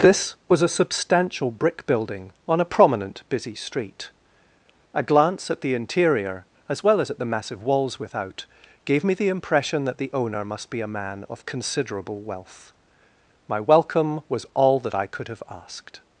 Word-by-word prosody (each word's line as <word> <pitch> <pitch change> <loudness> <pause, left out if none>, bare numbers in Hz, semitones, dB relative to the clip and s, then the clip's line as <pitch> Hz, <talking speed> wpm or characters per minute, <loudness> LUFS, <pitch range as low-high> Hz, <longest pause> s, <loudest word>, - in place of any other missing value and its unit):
This 185 +2 +7 0.2
was 175 -2 +6
a 170 - +2
substantial 180 -6 +1
brick 155 +9 -1
building 100 -4 -2 0.2
on 165 0 +3
a 175 - +3
prominent, 120 - +4
busy - - -4
street. - - -8 0.9
A - - +1
glance 155 +4 +3
at - - -4
the 135 -5 0
interior, 115 - 0 0.2
as 145 - -4
well 215 0 +6
as - - -1
at - - -8
the 125 - -3
massive 110 -3 -5
walls 135 -1 0
without, - - -8 0.4
gave 145 +1 +1
me 195 -1 +3
the 200 +2 -1
impression 155 -5 0
that 125 -1 -4
the 135 -1 -4
owner 115 -6 -2
must 105 0 -9
be 120 - -4
a 110 - -5
man 100 -1 -8
of 115 - -13
considerable 105 -6 -5
wealth. 95 -3 -13 0.8
My 105 - -2
welcome 155 +4 +4
was - - -4
all 135 0 +5
that 125 - -5
I 95 0 0
could 110 +5 -10
have 115 -3 -11
asked. - - -15
135 Hz, 175 wpm, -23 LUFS, 105-165 Hz, 0.9 s, This